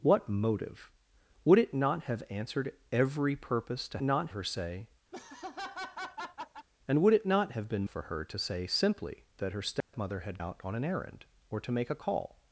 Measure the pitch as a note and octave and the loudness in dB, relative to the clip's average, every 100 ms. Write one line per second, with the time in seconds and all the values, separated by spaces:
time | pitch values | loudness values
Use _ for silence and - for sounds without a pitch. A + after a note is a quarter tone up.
0 | C#3 G3+ - G2+ A2+ G#2 - - - _ | 8 6 4 0 2 0 -2 -10 -20 _
1 | _ _ _ - D3+ G3+ A#3 C3+ C#3 E3 | _ _ _ 0 8 8 8 2 2 2
2 | - A2+ - G2 A2 C#3 B2+ - - A#2 | -2 -4 -2 -4 -2 -2 -4 -8 0 4
3 | C3+ D3 C#3+ C#3+ - A#2 - B2 - - | 4 4 0 0 0 -2 0 -6 -4 -2
4 | C3+ C#3 F3 G2+ F2+ - E2+ F2+ A2 _ | 2 2 0 -6 -4 -4 -4 -6 -10 _
5 | _ - - C#4 F#4 C#4+ F#4+ F#4 F#4 - | _ -18 -16 -14 -12 -8 -8 -8 -10 -8
6 | F#4 - F4 - C4 C#4 - _ - C#3+ | -10 -8 -12 -10 -14 -14 -20 _ -2 4
7 | G3+ G#3+ F#3+ G3 G3+ A#2+ G#2+ G#2 G2 E2 | 6 4 4 2 2 -4 -4 -2 -2 -6
8 | - D#2+ D#2+ F#2+ - F2+ F2+ - G3+ G#3 | -6 -8 -6 -8 -4 -4 -2 2 2 0
9 | D#2 - - - F#2+ G2 - - - - | -6 -10 -18 -6 -4 -4 -4 -6 -6 -6
10 | G2 G2 F2 F2+ F2 - F#2+ A2+ D3 F#3 | -4 -4 -6 -6 -8 -6 -6 -4 -2 -4
11 | - - - _ _ G#2+ - A#2+ A#2+ D3+ | -6 -14 -20 _ _ -6 -2 -2 0 -2
12 | - G3+ - - _ | -2 -2 -4 -14 _